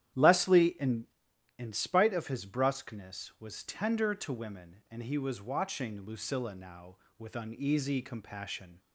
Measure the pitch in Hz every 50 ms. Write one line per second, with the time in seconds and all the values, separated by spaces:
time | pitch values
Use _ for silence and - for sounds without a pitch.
0 | _ _ _ 131 135 165 180 185 - 185 185 175 170 170 - - 147 131 120 113
1 | 113 _ _ _ _ _ _ _ _ _ _ - 120 117 104 - - - - 180
2 | 208 220 202 175 - - 135 113 98 98 - 123 131 135 131 - - - 113 101
3 | 95 92 92 - - - - _ 110 110 - - - - - - 196 226 226 214
4 | 220 214 208 208 - - 131 110 113 107 101 92 87 85 85 104 _ _ 113 117
5 | 117 120 143 147 135 135 123 101 98 110 135 156 190 185 - - 135 113 107 101
6 | 95 104 110 104 - - 139 127 123 110 95 92 92 90 87 87 87 92 92 _
7 | _ _ _ _ 113 107 - 123 110 110 113 120 139 139 151 151 135 135 139 131
8 | - - 123 113 104 - 107 104 101 - - - 95 87 87 85 _ _